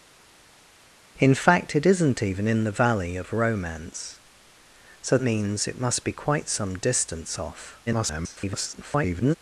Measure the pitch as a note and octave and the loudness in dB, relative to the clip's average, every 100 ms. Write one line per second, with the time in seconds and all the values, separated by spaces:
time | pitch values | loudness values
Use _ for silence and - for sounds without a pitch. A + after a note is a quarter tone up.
0 | - - - - - - - - - - | -20 -20 -20 -20 -20 -20 -20 -20 -20 -20
1 | - - C3+ C3 - F3 - D3+ E3+ F#3 | -20 4 6 8 6 4 2 2 4 4
2 | D#3 A#2 G2+ F#2 G#2+ A2+ A2 G2+ A#2+ A2 | 2 2 -2 0 0 0 0 2 2 2
3 | F2 F2+ F2 A2 A#2 G#2+ E2+ D#2+ E2 - | -2 -6 -4 0 0 0 -4 -8 -12 -12
4 | - - - - - - - - - - | -14 -16 -20 -20 -20 -20 -20 -20 -20 -14
5 | - C3 B2+ A2 G2+ G#2 - - B2 - | 0 2 2 0 0 -2 -4 -2 -2 -2
6 | - - - D3 - - G2 F#2 B2 A#2+ | -4 -4 -2 -2 -2 -4 -4 -2 0 0
7 | - E2 D#2+ - D#2 - - - A#2 A#2 | -2 -6 -8 -8 -8 -10 -18 -8 -2 0
8 | G#2 D#2 F2 - G2 G2 - - - C#3+ | -2 -4 -6 -6 -6 -4 -8 -10 -4 0
9 | F#2+ F2 B2 E3 | 0 2 0 2